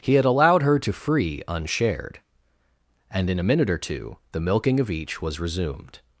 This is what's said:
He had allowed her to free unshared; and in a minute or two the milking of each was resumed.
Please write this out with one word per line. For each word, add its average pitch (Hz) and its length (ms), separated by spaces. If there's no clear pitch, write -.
He 131 140
had 135 100
allowed 147 380
her 143 160
to - 120
free 95 560
unshared; 82 720
and 92 180
in 90 80
a 87 80
minute 127 240
or 85 80
two 57 400
the 82 80
milking 110 400
of 120 100
each 80 320
was 78 180
resumed. 82 600